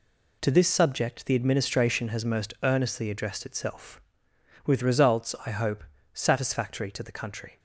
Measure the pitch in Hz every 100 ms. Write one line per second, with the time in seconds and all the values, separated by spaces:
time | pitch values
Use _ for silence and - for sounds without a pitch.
0 | _ _ _ _ - 139 180 - 160 -
1 | 117 - - 127 127 135 131 131 120 -
2 | 117 113 117 113 104 - 131 131 127 -
3 | 110 104 107 - - - - - - -
4 | _ _ _ _ _ - - 131 127 123
5 | 135 113 - - - 104 113 104 - _
6 | _ - - 131 131 - 107 - 98 -
7 | 113 - 107 - - _